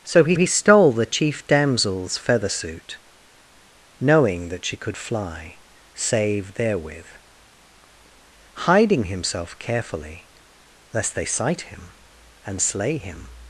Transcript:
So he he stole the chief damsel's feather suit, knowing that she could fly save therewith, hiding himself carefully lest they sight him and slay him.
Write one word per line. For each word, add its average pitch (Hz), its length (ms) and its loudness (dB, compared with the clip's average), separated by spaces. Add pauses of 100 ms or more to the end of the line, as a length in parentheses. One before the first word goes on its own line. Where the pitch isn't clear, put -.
So 170 200 6
he 165 120 2
he 175 120 4
stole 202 460 6
the 113 140 0
chief - 420 -2
damsel's 113 680 2
feather 107 320 0
suit, - 500 -10 (1000)
knowing 120 500 4
that 87 160 -10
she - 120 -6
could - 200 -8
fly 82 640 -8 (340)
save 104 600 -2
therewith, 90 500 -4 (1500)
hiding 185 520 4
himself 87 520 -6
carefully 85 720 -8 (680)
lest 110 200 -4
they 85 120 -4
sight 151 360 -4
him 85 300 -18 (540)
and 95 160 -6
slay 120 360 -2
him. - 320 -12 (200)